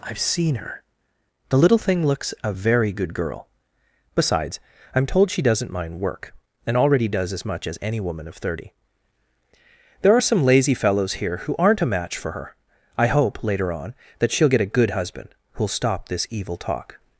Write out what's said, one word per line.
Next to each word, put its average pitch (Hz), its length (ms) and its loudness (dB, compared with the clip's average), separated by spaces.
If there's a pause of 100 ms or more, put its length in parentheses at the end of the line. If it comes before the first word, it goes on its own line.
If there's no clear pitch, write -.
I've - 160 -10
seen 165 360 0
her, - 280 -10 (640)
the 131 100 4
little 185 180 6
thing 180 280 0
looks - 280 -2 (100)
a 107 100 -2
very 107 420 2
good 87 200 -4
girl. 78 360 -6 (680)
Besides, 87 460 -2 (340)
I'm 135 120 2
told 190 240 4
she 165 120 -2
doesn't 117 300 0
mind 85 260 -6
work, - 360 -6 (300)
and 117 120 0
already 127 320 4
does 95 240 -2
as 90 120 -8
much 90 220 -6
as 80 140 -6
any 110 180 -4
woman 82 280 -6
of 80 100 -14
thirty. - 360 -8 (1300)
There 208 160 6
are 247 60 4
some 185 240 2
lazy 131 300 6
fellows 98 380 2
here 87 240 -4
who - 200 -6
aren't 202 260 2
a 165 40 2
match 92 320 -4
for 85 140 -6
her. 73 240 -12 (420)
I 120 100 4
hope, 123 360 2
later 98 280 0
on, 80 220 -8 (260)
that 117 120 0
she'll 147 180 2
get 127 120 4
a 98 120 -2
good 117 180 4
husband 90 380 -6 (240)
who'll 104 160 -2
stop - 400 -4
this 87 200 -4
evil 95 280 -6
talk." - 420 -8 (200)